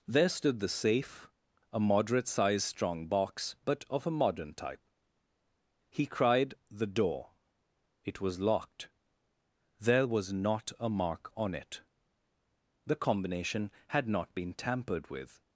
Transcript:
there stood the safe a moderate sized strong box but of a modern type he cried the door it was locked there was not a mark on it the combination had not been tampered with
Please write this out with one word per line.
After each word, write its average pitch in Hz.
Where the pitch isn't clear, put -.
there 147
stood 135
the 98
safe -
a 113
moderate 107
sized 101
strong 85
box 95
but 139
of 139
a 170
modern 87
type -
he -
cried 131
the 104
door 92
it -
was 92
locked -
there 123
was 104
not 101
a 117
mark 92
on 107
it -
the 147
combination 98
had 139
not 98
been 90
tampered 117
with 67